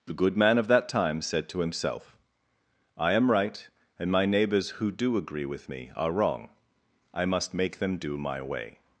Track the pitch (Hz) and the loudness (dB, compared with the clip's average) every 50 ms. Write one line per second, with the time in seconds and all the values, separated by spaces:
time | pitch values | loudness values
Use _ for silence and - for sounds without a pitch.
0 | _ - 82 85 90 95 92 104 104 107 117 120 110 107 123 123 - - - 113 | _ -12 -2 2 2 2 4 6 6 6 6 4 4 4 4 4 4 2 0 0
1 | 90 80 78 80 80 - - 80 76 - - 92 85 85 82 - - 73 60 57 | 0 2 0 -2 -4 -2 -4 -4 -4 -2 -4 -2 -2 -2 -2 -4 -4 -4 -4 -6
2 | - - _ _ _ _ _ _ _ _ _ _ _ _ _ _ _ _ _ - | -12 -20 _ _ _ _ _ _ _ _ _ _ _ _ _ _ _ _ _ -2
3 | 80 85 95 110 127 127 113 98 98 107 - - - - _ _ _ _ _ - | 0 2 2 2 4 4 4 2 2 0 -6 -12 -20 -20 _ _ _ _ _ -6
4 | 90 90 95 95 98 98 101 101 110 104 104 101 90 - - - 110 104 90 110 | -2 2 2 2 4 4 4 4 4 4 2 0 0 -2 -6 -4 -4 -4 -2 -2
5 | 123 127 117 104 80 - 76 76 71 69 69 - - - 69 64 64 64 - - | -2 0 0 -2 -4 -4 -8 -6 -6 -6 -8 -10 -10 -12 -12 -12 -12 -12 -6 -4
6 | 80 82 85 101 104 85 67 57 57 - _ _ _ _ _ _ _ _ _ _ | -2 -2 0 2 2 0 0 -4 -10 -16 _ _ _ _ _ _ _ _ _ _
7 | _ _ - 87 90 92 92 90 - - - 90 92 90 - - 101 95 92 82 | _ _ -4 -2 0 0 0 0 -2 -4 -2 -2 -2 -2 0 -2 -2 -2 -2 -4
8 | 78 73 71 71 73 71 67 67 67 67 69 62 55 55 - _ _ _ _ _ | -4 -6 -6 -4 -4 -6 -6 -6 -6 -6 -6 -8 -8 -12 -16 _ _ _ _ _